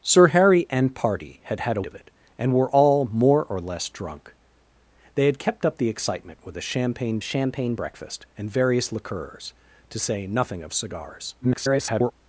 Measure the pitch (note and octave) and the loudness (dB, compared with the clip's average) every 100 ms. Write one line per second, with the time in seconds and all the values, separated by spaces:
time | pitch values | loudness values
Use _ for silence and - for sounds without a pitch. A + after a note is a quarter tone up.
0 | - F3+ F3 F3 G3 F3 E3 C3 C3 C3 | 4 6 8 8 6 4 2 0 0 0
1 | A2+ F#2 D2+ - - A2 A#2+ G#2 F#2 - | -2 -2 -8 -18 -8 -6 -2 -4 -6 -12
2 | - _ _ - B2 B2+ C3 C#3 C#3+ C#3+ | -20 _ _ -4 2 2 4 6 6 4
3 | B2 A2 B2+ D3 - F#2+ F2 F2 - - | 2 2 4 4 0 -6 -6 -8 -8 -10
4 | F2 D2+ - _ _ _ _ _ _ _ | -12 -12 -20 _ _ _ _ _ _ _
5 | _ - C#3+ C3+ - A3 D#3+ - A#2 A2 | _ 2 2 2 -4 -2 -4 0 -4 -2
6 | - F#2 F2+ D#2+ - E2+ - B2+ B2 A#2 | -6 -6 -10 -18 -14 -12 -6 -2 -2 -2
7 | A#2 A2 - C#3 C3 B2+ A#2+ A2 D#2 - | -4 -4 -4 -4 -2 -2 -4 -4 -8 -10
8 | - - - - G#2 G#2 B2+ B2 - A2 | -16 -16 -16 -12 -6 0 2 0 -2 -8
9 | - F#2+ - - - _ _ _ _ A2 | -8 -10 -10 -14 -20 _ _ _ _ -8
10 | - G#2 F#2+ A2+ B2 F#2 D2+ - G#2 E2+ | -4 -4 -2 -2 -2 -6 -8 -8 -8 -10
11 | D2+ - - - B2 B2 C3+ C3+ - A2 | -12 -14 -16 -4 -2 0 0 -2 0 0
12 | A#2+ _ | 0 _